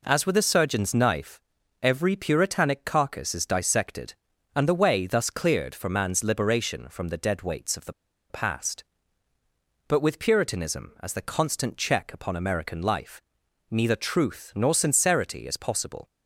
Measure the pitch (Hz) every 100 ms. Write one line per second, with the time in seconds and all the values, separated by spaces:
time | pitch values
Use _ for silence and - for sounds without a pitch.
0 | - 143 - 196 - 180 156 113 101 120
1 | 120 78 - - _ _ _ _ 127 131
2 | 180 196 - 151 196 - 151 139 - 160
3 | 139 - - 87 - 92 - 113 - -
4 | 60 - _ _ _ 143 143 175 196 104
5 | 92 117 - - 170 120 65 - 95 98
6 | 95 92 107 107 104 117 - 64 62 -
7 | 90 82 107 98 90 73 - - - -
8 | _ _ _ - 107 71 - - _ _
9 | _ _ _ _ _ _ _ _ _ 147
10 | 151 - - 220 175 95 80 69 50 -
11 | 87 - - - 156 - 120 - - 113
12 | - - - 87 92 87 80 82 95 92
13 | - - _ _ _ _ _ 113 113 113
14 | - 180 127 - - 101 123 160 156 -
15 | 180 165 92 - 65 - - 110 - -
16 | - _